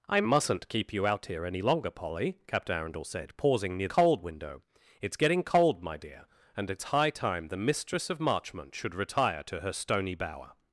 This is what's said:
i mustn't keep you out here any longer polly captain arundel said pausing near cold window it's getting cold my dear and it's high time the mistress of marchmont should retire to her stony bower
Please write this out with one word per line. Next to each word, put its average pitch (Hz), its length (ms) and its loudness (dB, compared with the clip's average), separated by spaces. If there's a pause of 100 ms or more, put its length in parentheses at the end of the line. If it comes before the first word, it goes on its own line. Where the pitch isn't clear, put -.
i 101 100 4
mustn't 110 480 2
keep - 240 -2
you 101 160 2
out 104 200 0
here 85 180 -4
any 90 160 -4
longer 123 300 2
polly 87 560 -4
captain 95 280 -2
arundel 80 300 -6
said - 320 -10
pausing 101 400 2
near 95 100 0
cold 160 380 4
window 78 420 -10 (380)
it's 101 160 -6
getting 175 280 2
cold 160 380 6
my 80 140 -6
dear 73 280 -16 (320)
and 101 140 -2
it's 95 140 -6
high 151 260 4
time 87 380 -2
the 92 80 -6
mistress 127 540 -2
of 156 100 -4
marchmont 92 540 -2
should - 200 -6
retire 95 500 0
to 85 160 -8
her 92 120 -4
stony 95 420 -2
bower 78 400 -8 (180)